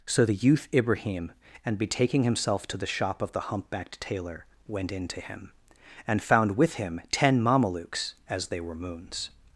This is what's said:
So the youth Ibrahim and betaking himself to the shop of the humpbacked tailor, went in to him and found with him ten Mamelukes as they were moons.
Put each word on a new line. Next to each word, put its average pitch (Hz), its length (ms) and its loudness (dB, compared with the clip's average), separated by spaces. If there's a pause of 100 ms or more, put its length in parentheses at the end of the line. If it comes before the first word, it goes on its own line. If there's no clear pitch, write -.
So - 200 4
the 107 120 2
youth 131 380 4
Ibrahim 101 580 0 (340)
and 110 120 -2
betaking 123 460 2
himself 110 440 0
to 101 100 -8
the 95 80 -6
shop - 360 -4
of 101 120 -6
the - 180 -4
humpbacked - 500 -8
tailor, 87 460 -8 (220)
went 98 240 -4
in 92 160 -6
to - 120 -10
him 101 320 -14 (540)
and 107 160 2
found 110 340 4
with 160 180 4
him 85 360 -6
ten 135 300 4
Mamelukes 110 720 0 (140)
as 92 200 -4
they 90 120 -6
were 85 140 -8
moons. 87 560 -10 (240)